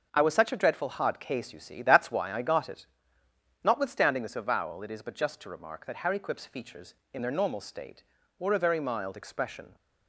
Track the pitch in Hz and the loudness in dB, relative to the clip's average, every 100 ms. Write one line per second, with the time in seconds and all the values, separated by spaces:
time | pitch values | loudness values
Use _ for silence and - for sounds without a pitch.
0 | _ 147 151 180 226 214 175 - 135 - | _ 4 6 6 2 4 2 2 -8 0
1 | 123 - - 131 107 78 - 95 120 131 | -2 -2 -4 -4 -4 -14 -14 -4 8 8
2 | - 110 90 107 123 160 - - - _ | 8 -2 -2 -4 0 0 0 -14 -16 _
3 | _ _ _ _ _ _ 190 247 269 - | _ _ _ _ _ _ 2 2 0 2
4 | 160 131 110 120 107 110 82 85 104 110 | 2 2 -4 -6 -2 0 -2 -8 -10 -8
5 | 110 104 147 - 101 85 82 80 - 120 | -10 -4 -4 -4 -14 -12 -10 -12 -10 -4
6 | 175 196 196 139 - 135 117 - 90 _ | -4 -4 -6 -8 -8 -12 -12 -16 -18 _
7 | _ - 120 147 196 107 - - 67 - | _ -8 -4 -2 -2 -4 -10 -12 -12 -16
8 | _ _ _ _ 185 202 170 165 139 113 | _ _ _ _ -2 0 2 2 0 -2
9 | 98 101 - - 127 - - - _ _ | -4 -8 -12 -6 -6 -6 -16 -20 _ _